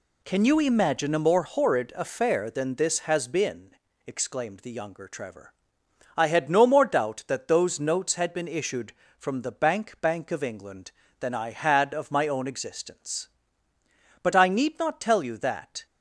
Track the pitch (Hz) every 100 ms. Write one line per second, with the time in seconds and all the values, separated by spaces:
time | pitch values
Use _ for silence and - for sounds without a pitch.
0 | _ _ - 185 226 311 285 226 175 127
1 | 147 156 156 180 151 - 277 123 123 -
2 | 170 - 233 131 110 131 131 127 160 -
3 | - 156 123 165 196 87 95 _ _ _
4 | - - - 131 117 98 127 117 104 92
5 | 95 - 98 78 - _ _ _ _ _
6 | _ - 160 170 135 185 247 277 233 151
7 | 107 110 - 131 - 165 180 170 147 180
8 | 185 - 175 175 170 156 131 123 107 _
9 | _ _ - 131 120 110 151 196 214 -
10 | 160 170 - 165 139 107 101 98 92 _
11 | _ _ 127 120 113 - 156 139 139 147
12 | - 143 151 131 131 123 107 - - -
13 | - - - _ _ _ _ _ _ _
14 | _ _ 180 185 185 202 302 - 320 -
15 | - 214 127 110 135 98 - - - _